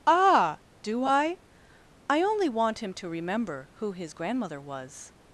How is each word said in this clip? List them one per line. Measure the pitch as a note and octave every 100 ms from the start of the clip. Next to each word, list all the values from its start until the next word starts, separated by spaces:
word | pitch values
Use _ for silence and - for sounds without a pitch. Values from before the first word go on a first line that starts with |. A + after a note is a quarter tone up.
| -
"Ah! | E4+ F#4+ D4 E3+ - _ _
do | G#3 A#3
I? | C4 C#4 D#4 F#4 _ _ - - _ _ -
I | D4
only | G4 G#4+ E4+
want | A3 A3+ A3
him | G#3
to | F3+ F3+
remember | E3 E3+ G#3+ G#3 C#3 C3+
who | - G#3+
his | F#3 E3
grandmother | - E3+ B3+ F#3+ C#3+
was." | C#3+ C3+ C3 - - _ _